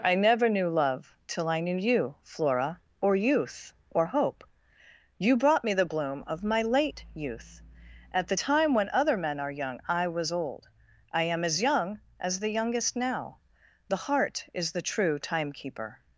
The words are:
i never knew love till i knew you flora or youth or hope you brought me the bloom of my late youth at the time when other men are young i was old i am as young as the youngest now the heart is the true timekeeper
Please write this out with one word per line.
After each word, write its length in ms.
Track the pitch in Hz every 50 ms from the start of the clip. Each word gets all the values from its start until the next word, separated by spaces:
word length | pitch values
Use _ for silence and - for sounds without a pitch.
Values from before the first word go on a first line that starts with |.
| 170
i 120 | 180 180
never 340 | 190 202 214 240 220 240 226
knew 180 | 214 196 185
love 480 | 175 165 160 147 135 131 135 - - - _ _
till 200 | - - 180 165
i 120 | 160 165 160
knew 180 | 170 175 180
you 380 | 185 190 233 247 208 139 117 143 _ _
flora 580 | - - - 160 143 127 123 131 151 175 - _ _ _ _
or 140 | - 202 196
youth 560 | 190 202 254 294 233 135 - - - - - _ _ _ _
or 160 | - 165 165
hope 360 | 170 - 294 254 139 - _ - - _ _ _ _ _ _ - - - _ _ _ _ _
you 180 | 180 226 269
brought 260 | 233 262 285 311 285 -
me 120 | 226 196
the 100 | 185 185
bloom 380 | 156 156 156 147 135 139 143 -
of 180 | - 160 170 196
my 200 | 208 220 226 220
late 420 | 226 240 277 311 285 - - - - -
youth 480 | 160 151 131 113 113 - - - - - - - - - - - - - -
at 160 | - 185 180
the 100 | - 196
time 400 | 185 - - 285 302 320 302 269
when 140 | 220 196 202
other 260 | - 233 294 311 254
men 240 | 190 165 151 147 143
are 100 | 143 143
young 300 | 143 143 139 131 127 - - -
i 180 | 175 175 180
was 240 | 175 165 170 165 156
old 380 | 170 175 165 139 110 - - - _ _ - _ - _ _ _
i 120 | - 165 165
am 180 | 165 170 165
as 180 | 170 170 156 165
young 380 | 220 269 302 233 170 185 214 - - _ - _
as 180 | - 185 185 185
the 120 | 208 220
youngest 440 | 214 220 226 233 233 240 220 - -
now 440 | 240 247 262 240 160 131 - - _ _ _ _ _ _ _ _ _ _ _
the 80 | 190
heart 520 | 190 - - 285 277 214 - _ - - -
is 180 | - - 170 165
the 160 | - 180 160
true 320 | - - - 202 165 147 147
timekeeper 800 | - - 170 160 151 147 143 - - 135 - - 110 107 - - _ _ _